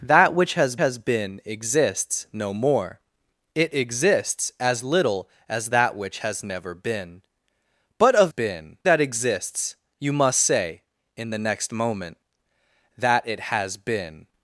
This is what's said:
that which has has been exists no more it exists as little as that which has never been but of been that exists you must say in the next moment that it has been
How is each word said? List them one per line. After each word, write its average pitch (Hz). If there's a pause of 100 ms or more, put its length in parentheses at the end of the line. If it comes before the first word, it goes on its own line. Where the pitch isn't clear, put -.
that 156
which 175
has 135
has 135
been 107
exists 110
no 104
more 107 (540)
it 160
exists 123
as 123
little 127 (200)
as 110
that 120
which 98
has 107
never 92
been 92 (760)
but 247
of 190
been 90
that 160
exists 120 (240)
you 143
must 139
say 92 (340)
in 113
the 107
next 107
moment 110 (800)
that 120
it 107
has 98
been 87 (160)